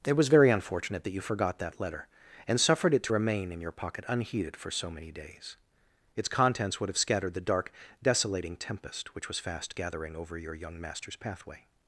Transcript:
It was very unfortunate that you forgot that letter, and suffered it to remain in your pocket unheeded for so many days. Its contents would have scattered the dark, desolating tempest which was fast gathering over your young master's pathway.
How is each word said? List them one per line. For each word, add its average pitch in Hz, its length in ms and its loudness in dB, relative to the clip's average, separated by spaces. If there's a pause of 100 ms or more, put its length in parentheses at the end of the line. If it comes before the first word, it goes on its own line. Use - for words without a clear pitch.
It 143 120 4
was 147 120 6
very 143 200 12
unfortunate 92 540 0
that 95 100 -6
you 95 80 -4
forgot 101 380 -2
that 85 200 -8
letter, 85 280 -8 (400)
and 120 120 2
suffered 160 360 6
it 123 80 2
to 113 100 0
remain 107 400 2
in 85 100 -8
your 82 120 -6
pocket - 340 -8
unheeded 113 480 -2
for - 160 -10
so - 200 -6
many 80 200 -12
days. 78 460 -14 (580)
Its - 140 -2
contents 120 500 2
would 101 100 -2
have 95 100 -2
scattered 95 360 0
the 92 60 -4
dark, 92 320 0 (280)
desolating 95 540 0
tempest - 600 -10
which - 100 -10
was - 140 -8
fast - 340 -8
gathering 80 400 -6
over 82 240 -8
your 80 160 -8
young 82 260 -12
master's - 360 -10
pathway. - 500 -10 (220)